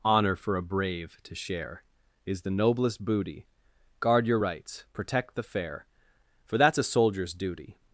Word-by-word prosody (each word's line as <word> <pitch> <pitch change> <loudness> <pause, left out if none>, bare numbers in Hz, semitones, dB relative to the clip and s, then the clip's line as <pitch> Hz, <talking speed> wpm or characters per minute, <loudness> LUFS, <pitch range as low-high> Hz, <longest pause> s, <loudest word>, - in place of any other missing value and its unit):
Honor 110 -3 +5
for 100 +3 -2
a 90 - -2
brave 90 -2 -4
to - - -15
share - - -7 0.4
Is 95 -1 -4
the 95 - -5
noblest 110 +1 +2
booty; 100 - -2 0.5
Guard 115 0 +5
your 115 -1 +3
rights, 90 -7 -4
protect - - -3
the - - -3
fair, - - -6 0.6
For 110 - -1
that's 150 +1 +7
a 140 - +3
soldier's 95 -7 +2
duty. 90 -3 -8
100 Hz, 160 wpm, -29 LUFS, 90-115 Hz, 0.6 s, that's